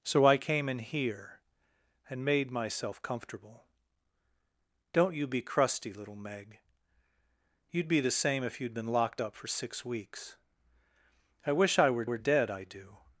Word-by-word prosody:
So 145 Hz, -4 st, +5 dB
I 140 Hz, 0 st, +9 dB
came 145 Hz, +1 st, -1 dB
in 130 Hz, -1 st, -3 dB
here, 115 Hz, -5 st, -5 dB, 0.7 s
and 130 Hz, 0 st, -7 dB
made 140 Hz, -2 st, +2 dB
myself 115 Hz, -3 st, -4 dB
comfortable. -, -, -10 dB, 1.3 s
Don't 170 Hz, +1 st, +4 dB
you 145 Hz, -1 st, -3 dB
be 130 Hz, -1 st, -2 dB
crusty, 125 Hz, -4 st, +1 dB
little 105 Hz, 0 st, -14 dB
Meg. 105 Hz, +1 st, -13 dB, 1.1 s
You'd 175 Hz, 0 st, -2 dB
be 160 Hz, -3 st, +4 dB
the 130 Hz, -2 st, +1 dB
same 135 Hz, -1 st, +2 dB
if 115 Hz, -2 st, -6 dB
you'd 120 Hz, -3 st, -6 dB
been 115 Hz, -1 st, -7 dB
locked 115 Hz, -1 st, 0 dB
up -, -, -5 dB
for -, -, -14 dB
six -, -, -4 dB
weeks. 115 Hz, -5 st, -9 dB, 1.1 s
I -, -, 0 dB
wish 190 Hz, +6 st, +4 dB
I 140 Hz, -, +7 dB
were 120 Hz, -2 st, -2 dB
were 120 Hz, 0 st, -3 dB
dead, 120 Hz, -2 st, +2 dB
I 95 Hz, -1 st, -8 dB
do.' 95 Hz, +1 st, -18 dB
125 Hz, 160 wpm, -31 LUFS, 110-145 Hz, 1.3 s, I